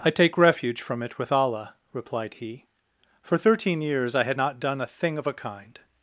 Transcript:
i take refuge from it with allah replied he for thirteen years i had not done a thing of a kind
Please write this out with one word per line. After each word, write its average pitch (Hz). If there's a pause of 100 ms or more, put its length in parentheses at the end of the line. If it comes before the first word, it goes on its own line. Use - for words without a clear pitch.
i 165
take 165
refuge 151
from 120
it -
with 123
allah 127 (180)
replied 113
he 117 (560)
for -
thirteen 185
years 135
i 127
had 131
not 135
done 135
a 123
thing 160
of 147
a 139
kind 104 (240)